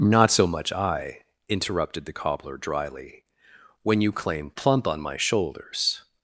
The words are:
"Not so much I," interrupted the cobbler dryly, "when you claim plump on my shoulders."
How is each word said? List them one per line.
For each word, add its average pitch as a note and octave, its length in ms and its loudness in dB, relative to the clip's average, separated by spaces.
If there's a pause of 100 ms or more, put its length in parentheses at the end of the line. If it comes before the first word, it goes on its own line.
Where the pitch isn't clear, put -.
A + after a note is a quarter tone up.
"Not A2 280 8
so F#2+ 160 4
much D#2+ 260 -4
I," D#2 460 -4 (280)
interrupted F2 600 -4
the D#2+ 40 -12
cobbler D2 460 -6
dryly, C#2 640 -8 (640)
"when G#2+ 180 4
you G#2 100 2
claim D#2 440 -6
plump C3+ 320 2
on D#2 100 -2
my C#2+ 200 -8
shoulders." - 840 -2 (240)